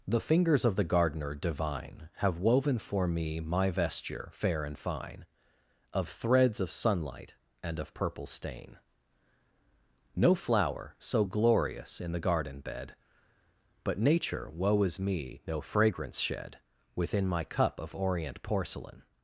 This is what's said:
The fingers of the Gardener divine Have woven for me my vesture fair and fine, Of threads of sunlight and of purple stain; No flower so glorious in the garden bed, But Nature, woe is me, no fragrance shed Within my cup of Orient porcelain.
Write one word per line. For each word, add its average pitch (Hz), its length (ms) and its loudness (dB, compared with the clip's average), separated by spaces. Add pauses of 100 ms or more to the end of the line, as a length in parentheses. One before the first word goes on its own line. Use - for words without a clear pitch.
The 113 140 2
fingers 165 440 4
of 101 120 4
the 101 60 2
Gardener 78 520 2
divine 76 800 -4
Have 87 240 0
woven 123 400 4
for 95 280 0
me 82 320 0
my 87 300 2
vesture 82 640 -2
fair 82 300 0
and 73 120 -6
fine, 82 520 -6 (680)
Of 92 160 0
threads 123 500 2
of 92 120 0
sunlight 82 640 -2 (260)
and 82 160 -4
of 78 160 -8
purple - 320 -4
stain; - 540 -10 (1400)
No 123 180 6
flower 87 640 0
so - 260 0
glorious 101 760 2
in 87 140 -4
the 87 60 0
garden 73 420 0
bed, 60 340 -8 (880)
But 90 160 -2
Nature, 113 500 0
woe 98 340 2
is 92 160 0
me, 80 460 -4
no 80 140 -2
fragrance 104 580 0
shed - 420 -6 (360)
Within 95 320 0
my 85 160 0
cup - 340 0
of - 160 -8
Orient 87 480 -2
porcelain. - 600 -6 (220)